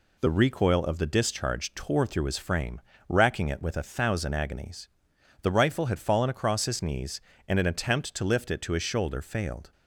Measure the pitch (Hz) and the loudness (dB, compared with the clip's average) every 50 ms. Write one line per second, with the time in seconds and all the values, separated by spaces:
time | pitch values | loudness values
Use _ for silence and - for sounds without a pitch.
0 | _ _ _ _ - 90 80 95 117 135 - - 104 90 87 87 82 - 82 82 | _ _ _ _ 0 2 4 4 4 4 4 4 4 4 6 6 4 2 2 -2
1 | 85 78 - 110 117 - - - - 65 62 - - - _ - - - 147 147 | -2 2 2 0 0 0 -4 -2 -2 -2 -2 -2 -6 -10 _ -10 -4 0 0 0
2 | 135 - - 82 73 69 64 - - - 95 82 67 60 60 65 _ _ - _ | 0 2 0 -2 0 0 -2 -6 -4 -2 -2 -2 -2 -4 -8 -12 _ _ -20 _
3 | _ - - 95 110 123 - - 85 73 69 - - 82 - - - - - - | _ 2 4 6 6 6 4 0 -2 -2 -2 -2 -4 -4 -4 -4 -8 -6 -4 -2
4 | 123 117 98 85 78 73 73 76 76 73 - - 76 78 90 - - _ _ _ | 0 0 0 0 -2 -2 -2 -2 -2 -4 -6 -10 -10 -12 -14 -16 -18 _ _ _
5 | _ _ _ _ _ _ _ _ - 95 90 107 127 156 - - 165 123 107 - | _ _ _ _ _ _ _ _ -2 2 4 4 2 2 2 -2 -2 -2 -2 -2
6 | - - 107 110 123 131 127 - - 113 107 107 - 123 117 - 95 80 69 64 | 0 2 2 2 2 0 -2 -2 -2 0 0 0 -2 -4 -4 -4 -2 -2 -2 -4
7 | 65 69 - - _ _ _ _ _ - 95 98 90 87 82 - - 120 120 143 | -4 -6 -8 -12 _ _ _ _ _ 0 2 2 2 2 0 -2 0 0 0 0
8 | - - _ - 95 92 117 123 - - 80 - - - 104 - - - - 117 | -2 -6 _ -4 0 0 0 0 0 -4 -6 -4 -2 -2 -2 -2 -2 -2 -2 0
9 | 95 73 - 65 - - - 113 104 73 58 57 - - _ _ _ | 0 0 -2 -6 -8 -6 -6 -4 -4 -4 -6 -8 -12 -18 _ _ _